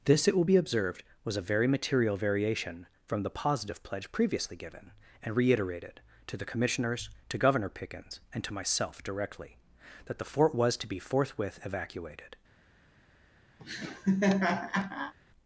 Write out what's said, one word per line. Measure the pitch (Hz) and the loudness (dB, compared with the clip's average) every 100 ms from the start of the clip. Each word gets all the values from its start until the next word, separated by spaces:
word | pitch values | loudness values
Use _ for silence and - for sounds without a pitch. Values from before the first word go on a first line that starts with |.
This, | - 139 - | 6 6 6
it | |
will | 190 | 4
be | 170 190 | 6 4
observed, | - 113 95 - - _ | 4 0 0 -4 -18 _
was | - 101 | -4 -4
a | |
very | 90 107 123 | 0 4 4
material | 139 - 135 110 98 | 2 2 2 2 2
variation | 104 101 104 110 90 85 87 _ | 0 2 0 -2 -4 -10 -16 _
from | - 107 | -4 -2
the | 95 | -2
positive | - 147 135 101 104 | -2 0 0 -2 -10
pledge | - 98 98 | -8 -10 -6
previously | - 220 98 - 87 | 0 0 0 -4 -10
given, | 85 - - - - - | -12 -14 -20 -20 -20 -10
and | 120 110 | -2 2
reiterated, | 123 117 92 87 - - - - - | 4 4 2 -4 -10 -16 -20 -20 -12
to | 104 | -8
the | 98 | -4
Commissioners, | 113 123 - 117 120 - - - | 0 0 0 -2 -4 -8 -14 -10
to | 107 | 2
Governor | 131 135 95 | 4 4 -2
Pickens, | - - 85 - - _ | -8 -12 -12 -14 -18 _
and | 113 - | -8 -6
to | |
myself | 101 98 - 95 - | -6 -4 -2 -4 -6
directly, | - 98 101 - 73 - _ - - - - | -8 -4 -4 -6 -16 -16 _ -20 -20 -20 -10
that | - | -8
the | |
fort | - 135 156 | -4 4 4
was | 120 120 - | 6 2 2
to | 110 | -6
be | 110 | -8
forthwith | - 131 139 - 101 - 98 | 0 0 0 -2 -6 -6 -6
evacuated. | 95 85 92 80 - - - _ _ _ _ _ _ _ _ _ _ _ _ - - - - 196 190 196 190 180 185 - 202 - - 139 - _ _ | -6 -6 -10 -10 -14 -20 -20 _ _ _ _ _ _ _ _ _ _ _ _ -14 -10 -10 -2 0 4 4 4 2 0 -2 -4 -4 -8 -10 -12 _ _